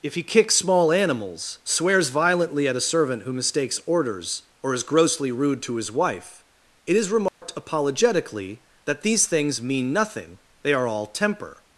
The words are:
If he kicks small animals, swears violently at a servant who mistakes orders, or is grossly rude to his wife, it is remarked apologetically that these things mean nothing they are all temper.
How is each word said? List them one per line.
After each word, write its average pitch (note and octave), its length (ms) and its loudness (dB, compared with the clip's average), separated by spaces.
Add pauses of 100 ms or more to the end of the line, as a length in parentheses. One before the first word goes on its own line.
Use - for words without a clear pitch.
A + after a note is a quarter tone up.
If D3 120 -6
he F3 80 -4
kicks A3 320 4
small F3 400 4
animals, A#2+ 720 -2
swears F#3 420 2
violently D3 640 2
at B2+ 80 0
a B2 40 -2
servant C3 420 0
who B2+ 100 -6
mistakes B2+ 520 -2
orders, B2 580 -2 (200)
or C3+ 100 -2
is A#2+ 100 -4
grossly D3+ 460 2
rude C3 340 0
to A#2+ 120 -4
his G#2 160 -6
wife, C3 540 -4 (420)
it F3+ 80 2
is G#3 160 2
remarked G3+ 460 -2
apologetically C#3+ 1040 0 (240)
that D3 180 -4
these G#3+ 240 2
things D3 340 -2
mean B2+ 300 -2
nothing A#2+ 480 -4 (240)
they C#3+ 100 2
are B2+ 140 2
all G#2+ 180 -2
temper. F#3 560 -6 (160)